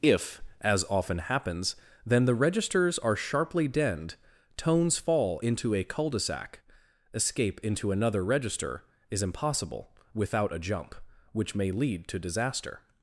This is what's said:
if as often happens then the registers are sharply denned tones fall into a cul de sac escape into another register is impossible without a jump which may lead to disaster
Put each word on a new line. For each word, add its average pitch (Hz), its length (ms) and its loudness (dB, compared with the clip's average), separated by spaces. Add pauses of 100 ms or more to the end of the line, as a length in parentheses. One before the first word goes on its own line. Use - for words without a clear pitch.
if - 400 4 (200)
as 101 240 4
often 92 340 0
happens 92 560 -2 (300)
then 120 200 6
the 123 100 4
registers 175 640 2
are 110 160 2
sharply 160 520 -2
denned 113 480 -2 (420)
tones 165 400 4
fall 117 440 2
into 117 380 0
a 95 80 2
cul 151 260 -2
de 117 100 -2
sac - 420 -6 (520)
escape 110 480 -2
into 107 300 -2
another 101 320 2
register 104 600 -2 (240)
is 104 140 -2
impossible 95 720 -4 (200)
without 104 380 0
a 82 60 -6
jump 85 380 -6 (360)
which 107 220 -2
may 98 180 0
lead 101 360 -2
to - 100 -6
disaster 92 640 -6 (200)